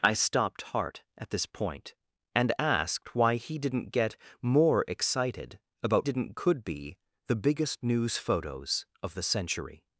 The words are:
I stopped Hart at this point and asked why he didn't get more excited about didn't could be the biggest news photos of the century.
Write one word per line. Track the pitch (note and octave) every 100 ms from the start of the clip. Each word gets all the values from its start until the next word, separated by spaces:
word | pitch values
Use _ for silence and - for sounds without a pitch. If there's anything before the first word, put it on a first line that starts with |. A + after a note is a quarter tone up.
I | G#2
stopped | G#2+ - C3+ G#2 -
Hart | - A#2 D2+ - _ -
at | -
this | G2
point | - - G2 C#2+ - _ _ _ _
and | A#2+ B2 -
asked | D3+ G2 D#2+ - -
why | A#2+ A#2 A#2+
he | - D#3
didn't | C#3 B2+ -
get | A#2+ A2 - - -
more | B2 C3+ D#3+ A2+ -
excited | F2+ - C3 B2+ - B1+ - _ _
about | A2+ G#2
didn't | C#3+ B2+ -
could | - F3+ D3+
be | G#2 C#2+ C#2+ - _ _ -
the |
biggest | A2+ B2 D3+ D3+ -
news | A#2+ A#2 A#2 -
photos | - F#2 D#2 C2+ C#2 - - _
of | F#2
the | F#2+
century. | - G#2+ F2 - D2+ D2+ _